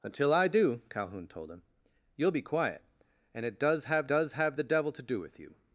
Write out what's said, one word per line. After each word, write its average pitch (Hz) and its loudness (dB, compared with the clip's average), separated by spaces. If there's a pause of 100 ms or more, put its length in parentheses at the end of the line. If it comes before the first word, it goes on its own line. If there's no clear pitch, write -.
"Until 143 2
I 185 4
do," 165 4
Calhoun 95 -6
told 80 -12
him, 87 -14 (540)
"you'll 165 2
be 151 -2
quiet. 139 -2 (520)
And 117 -6
it 107 -6
does 151 2
have 151 0
does 151 2
have 147 0
the 147 -2
devil 151 0
to 135 -14
do 120 -2
with 78 -12
you. 73 -18 (180)